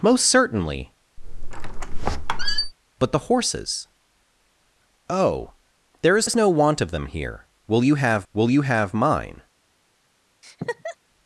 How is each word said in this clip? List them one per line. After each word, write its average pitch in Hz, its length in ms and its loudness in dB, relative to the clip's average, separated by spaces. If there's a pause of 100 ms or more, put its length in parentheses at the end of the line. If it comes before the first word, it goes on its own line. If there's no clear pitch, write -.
"Most 247 220 4
certainly." 85 680 0 (2000)
"But - 140 0
the - 180 -4
horses?" - 560 -2 (1200)
"Oh! 147 460 -2 (460)
there 180 160 4
is 220 120 0
is - 120 -4
no 220 140 4
want 151 320 2
of 92 100 -2
them 73 140 -4
here. 69 420 -10 (200)
Will 117 180 2
you 143 120 4
have 113 360 0
will 113 180 2
you 143 120 2
have 110 300 0
mine?" 104 480 -2 (1800)